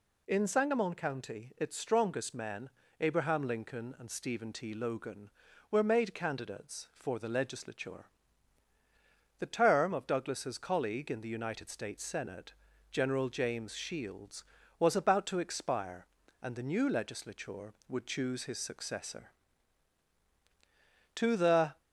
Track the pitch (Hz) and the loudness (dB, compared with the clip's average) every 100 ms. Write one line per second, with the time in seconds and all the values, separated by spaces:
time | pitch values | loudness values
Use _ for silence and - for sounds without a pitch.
0 | _ _ - 196 208 262 285 269 185 175 | _ _ 0 2 4 4 4 2 0 0
1 | 156 135 - 113 120 - 151 - - 226 | -4 -4 -8 -10 -12 -6 -4 -4 4 4
2 | 208 131 - 123 110 101 131 _ _ _ | 4 0 -6 -4 -4 -4 -8 _ _ _
3 | 160 160 147 156 135 117 110 120 117 135 | 2 2 2 2 2 -2 -2 -8 -8 -10
4 | 117 - 131 117 113 107 113 107 120 113 | -10 -6 -4 -4 -6 -8 -8 -4 -2 -4
5 | 117 98 104 _ - - _ 214 214 226 | -8 -12 -16 _ -20 -20 _ 4 6 4
6 | 220 - 175 131 107 101 - - - _ | 4 -2 -2 -2 -4 -8 -10 -14 -14 _
7 | - 117 113 120 131 127 - - - 90 | -2 -2 0 0 0 -6 -12 -12 -12 -12
8 | - _ _ _ _ _ _ _ _ _ | -18 _ _ _ _ _ _ _ _ _
9 | _ _ _ _ - - 226 147 175 160 | _ _ _ _ -8 4 8 8 6 0
10 | - 135 123 131 131 117 - 185 113 117 | 0 0 0 -4 -4 -8 0 0 2 -2
11 | 147 117 113 113 113 107 110 - 107 - | -4 -6 -4 -4 -4 -6 -10 -8 -8 -8
12 | - 165 123 90 - - _ _ _ - | -6 -4 -4 -10 -16 -20 _ _ _ 0
13 | 135 135 131 135 120 117 110 - - 170 | 2 2 0 0 0 0 -6 -8 -6 -4
14 | 104 95 101 - - - - _ 165 165 | -6 -8 -14 -16 -18 -20 -20 _ 4 6
15 | 180 196 196 185 170 - - 120 95 90 | 6 4 4 -2 -2 -4 0 0 -2 -10
16 | - _ _ _ 127 120 127 190 277 139 | -16 _ _ _ -8 -6 -2 0 2 0
17 | 104 - - 101 - 98 104 _ - 127 | -2 -8 -12 -12 -10 -10 -10 _ -4 -4
18 | 120 - 127 127 - 113 - - - 104 | -4 -2 -2 -2 -6 -6 -8 -8 -6 -6
19 | - - 110 _ _ _ _ _ _ _ | -6 -12 -16 _ _ _ _ _ _ _
20 | _ _ _ _ _ _ _ _ _ _ | _ _ _ _ _ _ _ _ _ _
21 | _ - 233 226 175 165 156 - _ | _ 0 2 6 6 6 4 -2 _